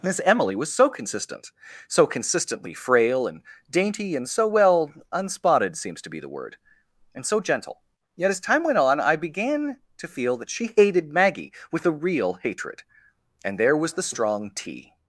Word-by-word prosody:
Miss 190 0 -1
Emily 190 - +4
was 150 +8 -4
so 260 +3 +6
consistent, - - -8 0.4
so - - +5
consistently - - -3
frail 125 0 +2
and 80 - -12 0.3
dainty 200 -1 -1
and 125 -2 -5
so 220 - +1
well, 185 -8 +4 0.2
unspotted 190 +1 +1
seems - - -8
to - - -14
be - - -11
the - - -14
word 460 -2 -12 0.6
and - - -9
so 215 +1 +1
gentle, - - -4 0.3
yet 190 +2 +1
as 195 -1 -2
time 285 - +2
went 300 -3 +2
on 135 +2 +4
I 155 - +3
began 245 - -4 0.2
to 170 - -11
feel 125 -3 -3
that 120 - -13
she 230 -1 -5
hated 180 -7 +4
Maggie 185 +3 +2 0.2
with 165 - -4
a 175 - +3
real 155 - -2
hatred. 90 - -8 0.6
And 100 0 -6
there 150 - +5
was 165 +1 -2
the 185 - -4
strong 105 - -3
tea! 60 - -11
180 Hz, 180 wpm, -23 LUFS, 135-210 Hz, 0.6 s, so